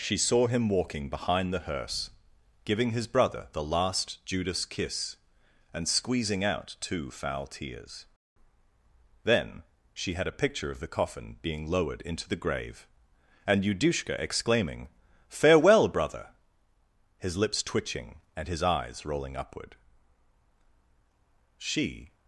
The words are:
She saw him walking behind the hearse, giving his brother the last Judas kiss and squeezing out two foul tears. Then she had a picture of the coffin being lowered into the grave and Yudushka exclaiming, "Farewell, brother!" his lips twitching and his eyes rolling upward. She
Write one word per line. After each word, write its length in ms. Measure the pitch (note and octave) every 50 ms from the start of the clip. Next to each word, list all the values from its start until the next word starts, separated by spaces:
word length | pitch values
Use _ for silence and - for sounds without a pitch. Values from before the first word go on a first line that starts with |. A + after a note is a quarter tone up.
She 160 | - - G#2+
saw 300 | F2+ - - B2+ A#2+ B2
him 200 | A2+ B2 A#2+ A#2
walking 440 | G#2+ G2 F2+ E2 - - D2+ C#2+ C2+
behind 420 | - - - - F2 F#2 F#2+ F2+ F#2
the 160 | F2 - -
hearse, 400 | D2 C2 A#1 - - - - - - - _ - - _ _ _ _ _ _
giving 240 | - G#2+ G2+ B2 A#2+
his 160 | A2 A#2+ A2
brother 440 | - - B2+ A#2 F2 - A1+ - -
the 120 | - D#2 D2+
last 600 | D2+ E2 E2+ F#2 F#2 F#2 - - - - - _
Judas 400 | - F#2+ F#2 F2+ F#2 F2 - -
kiss 520 | - - - F2 - - - - - - _ _ _ _ _ _ _ _ _ _ _ -
and 160 | E2 E2 -
squeezing 520 | - - - A#2 B2+ B2 A2+ G2+ G#2 F#2
out 360 | G2 G#2 E2+ - - - - _
two 320 | - - G2 F2 C#2+ B1
foul 360 | - - - C#2 C2+ C#2 C#2
tears. 580 | - - - D2+ C2 A#1+ G#1 - - - - - _ _ _ _ _ _ _ - _ _ _ _ _ _ _ _ _ _ _ - _ - _ _
Then 380 | G#2 A#2 F#2+ C2 G#1+ G1+ - - _ _ _ _ _ _
she 200 | - - G2+ E2+
had 120 | F2+ F2+
a 160 | D#2+ - -
picture 300 | D3 C#3 - - - C#2+
of 80 | C2+ B1+
the 80 | E2+
coffin 480 | - - - F2+ - - - A1+ A1 A#1 -
being 260 | - E2 D#2 D2+ D#2
lowered 340 | D2+ F2 F#2 E2+ C#2+ B1+ - -
into 260 | E2+ E2+ - - -
the 80 | G#2
grave 500 | E2 - E2 C#2+ C2 A#1 A#1 A1+ - - _ _ _ _ _ _ _ _ _ _ _ _
and 200 | G2+ G2+ G2+ F#2+
Yudushka 520 | G#2 G2+ F#2 C3 E3+ D#3+ - - - -
exclaiming, 680 | - D#2+ - - - - A#2 A#2 A#2 G2+ D2 B1 A#1+ A#1+ - _ _ _ _ - _ _
"Farewell, 600 | _ - - - D3 E3 D#3 C#3+ F#3+ A3 G#3+ C3 F#2+
brother!" 400 | D#2+ F2 D#2 D2 - A1+ - - _ _ _ _ _ _ _ _ _ _ _ _ _ _ _ _ _
his 180 | _ - F#2 E2
lips 260 | G2 G#2+ G#2+ - -
twitching 600 | - - - A2 - - - - A#1 - - - _ _ _
and 100 | D#2+ D#2
his 160 | E2 F2+ D2+ E2+
eyes 420 | F2 E2+ C#2+ A#1+ A#1+ A1+ - -
rolling 300 | D2+ D2 C#2+ C2+ C2+ C2+
upward. 400 | C2 C2+ - - - - - - _ _ - - - _ _ _ _ _ _ _ _ _ _ _ _ _ _ _ _ _ _ _ _ _ _ _ _ _ _ _ _ _ _ _
She 560 | _ - - - D#3 C#3+ E2+ A#1+ A1+ A#1+ - _ _ _